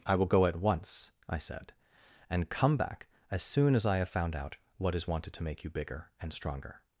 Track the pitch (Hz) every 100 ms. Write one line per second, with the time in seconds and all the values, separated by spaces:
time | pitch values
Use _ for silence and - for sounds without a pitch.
0 | - 95 92 98 92 85 101 85 - -
1 | - _ - - - - - _ _ _
2 | - - _ 90 82 - 135 143 - -
3 | - _ _ 95 - - 143 127 104 95
4 | 90 - 85 78 69 - _ _ 92 85
5 | 85 80 82 - 80 71 80 78 73 62
6 | - _ 80 - - 67 65 - _ _